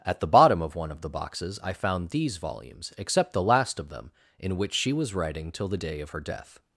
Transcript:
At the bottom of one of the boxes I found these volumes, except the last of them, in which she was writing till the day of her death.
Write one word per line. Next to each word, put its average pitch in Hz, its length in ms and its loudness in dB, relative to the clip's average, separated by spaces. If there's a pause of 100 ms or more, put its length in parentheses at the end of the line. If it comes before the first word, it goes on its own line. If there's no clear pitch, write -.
At 92 160 -4
the 87 80 0
bottom 107 360 8
of 80 120 -6
one 80 160 -4
of 73 100 -10
the 76 100 -8
boxes 78 500 -8
I 95 120 -6
found 92 360 0
these 143 280 -2
volumes, 62 600 -10
except 175 360 0
the 92 100 2
last 120 360 4
of 76 100 -8
them, 69 220 -12 (280)
in 92 180 -4
which 101 160 -2
she 131 200 0
was 143 200 -2
writing 80 380 -4
till 101 160 -4
the 95 100 -2
day 80 240 -6
of 73 120 -8
her 80 100 -8
death. - 400 -10 (160)